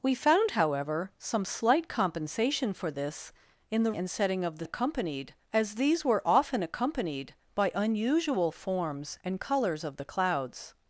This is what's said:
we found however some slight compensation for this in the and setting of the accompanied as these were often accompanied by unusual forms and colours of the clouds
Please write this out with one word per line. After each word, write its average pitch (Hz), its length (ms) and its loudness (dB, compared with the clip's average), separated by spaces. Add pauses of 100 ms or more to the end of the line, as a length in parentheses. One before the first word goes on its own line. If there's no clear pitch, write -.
we 262 120 4
found 381 360 4
however 156 680 0
some 202 260 -2
slight 269 420 2
compensation 208 840 0
for 180 160 -4
this 143 420 -6 (380)
in 226 140 2
the 226 120 2
and 180 160 -4
setting 190 320 0
of 160 160 -4
the 160 80 -6
accompanied 165 720 -4 (180)
as 214 220 0
these 285 300 2
were 233 220 2
often 220 360 4
accompanied 170 720 -4 (200)
by 202 200 2
unusual 220 760 2
forms 156 760 -4
and 185 160 -2
colours 208 440 0
of 139 140 -6
the - 80 -8
clouds 165 680 -2 (160)